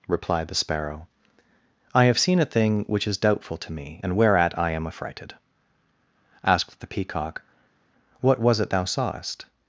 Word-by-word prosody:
replied 80 Hz, -1 st, -1 dB
the 95 Hz, -, -10 dB
sparrow, 75 Hz, -2 st, -2 dB, 0.9 s
"I 125 Hz, 0 st, +7 dB
have 120 Hz, -2 st, +5 dB
seen 180 Hz, -1 st, +4 dB
a 160 Hz, -, +4 dB
thing 110 Hz, -4 st, +1 dB
which 105 Hz, 0 st, -1 dB
is 100 Hz, -2 st, -1 dB
doubtful 105 Hz, -6 st, 0 dB
to 80 Hz, -, -11 dB
me 75 Hz, 0 st, -11 dB
and 90 Hz, -1 st, -3 dB
whereat 100 Hz, -6 st, +4 dB
I 85 Hz, -1 st, 0 dB
am 80 Hz, 0 st, -4 dB
affrighted." -, -, -11 dB, 1.1 s
Asked -, -, +2 dB
the -, -, -14 dB
peacock, 85 Hz, -5 st, -6 dB, 0.8 s
"What 130 Hz, -1 st, +4 dB
was 115 Hz, -1 st, +3 dB
it -, -, -2 dB
thou 95 Hz, -1 st, +1 dB
sawest?" 95 Hz, -, -4 dB
95 Hz, 160 wpm, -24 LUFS, 80-110 Hz, 1.1 s, I